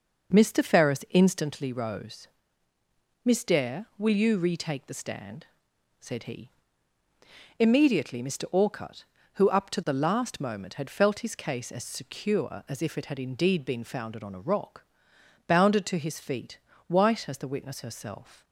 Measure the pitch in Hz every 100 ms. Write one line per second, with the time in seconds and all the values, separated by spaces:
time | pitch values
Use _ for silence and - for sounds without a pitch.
0 | _ _ _ 196 214 - - 180 151 139
1 | - 185 185 - 151 - 135 123 113 98
2 | 107 - - _ _ _ _ _ _ _
3 | _ _ 247 233 - 165 123 143 226 -
4 | 220 202 226 208 175 170 - 139 - -
5 | - 113 101 113 - _ _ _ _ _
6 | - 120 - - 123 _ _ _ _ _
7 | _ _ _ - - _ 226 254 302 190
8 | - 120 131 - - 180 202 - - -
9 | - _ _ - 196 190 - - 165 135
10 | 156 220 247 - 131 104 90 - 135 -
11 | 202 202 220 - - 127 - - - -
12 | - - - 208 123 98 - 139 160 -
13 | - 135 127 127 180 180 135 120 113 135
14 | 113 110 104 95 107 202 - - _ _
15 | _ _ _ _ - 170 202 208 180 180
16 | 156 - - 127 - - _ _ _ 175
17 | 208 226 - 135 135 135 135 - 120 -
18 | 113 98 120 - _